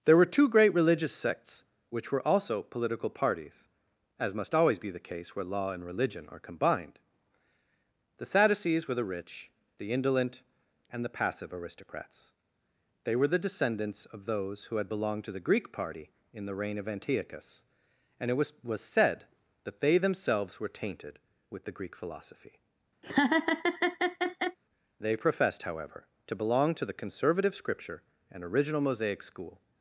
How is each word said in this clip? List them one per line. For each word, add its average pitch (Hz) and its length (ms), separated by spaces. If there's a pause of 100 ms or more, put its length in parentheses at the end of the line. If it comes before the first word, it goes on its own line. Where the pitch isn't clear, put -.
There 160 120
were 180 80
two 262 240
great 214 240
religious 160 400
sects - 500 (260)
which 117 240
were 135 140
also 151 360
political 117 480
parties, 90 560 (500)
as 104 180
must 107 200
always 156 240
be 104 120
the 87 180
case 87 260
where 92 220
law 95 160
and 87 120
religion 92 440
are 80 100
combined. 87 640 (1200)
The 120 80
Sadducees 196 600
were 131 80
the 117 100
rich, - 460 (260)
the 107 160
indolent, 127 500 (460)
and 120 160
the - 100
passive 90 380
aristocrats; - 800 (720)
they 117 140
were 135 100
the 165 160
descendants 110 680
of 101 120
those 101 420
who 113 100
had 98 120
belonged 107 360
to 107 80
the 92 140
Greek 202 260
party 80 380 (220)
in 104 120
the 98 100
reign 104 240
of 98 80
Antiochus, 101 800 (560)
and 123 100
it 123 40
was 143 180 (100)
was 113 180
said - 440 (400)
that - 160
they 160 180
themselves 127 640
were 104 140
tainted 80 440 (320)
with 98 140
the 92 120
Greek 92 200
philosophy. - 640 (2500)
They 110 160
professed, 131 460
however, 80 440 (200)
to 107 100
belong 123 380
to 135 120
the 101 140
conservative 175 560
Scripture - 460 (280)
and 90 140
original 143 380
Mosaic 110 400
school. 90 400 (200)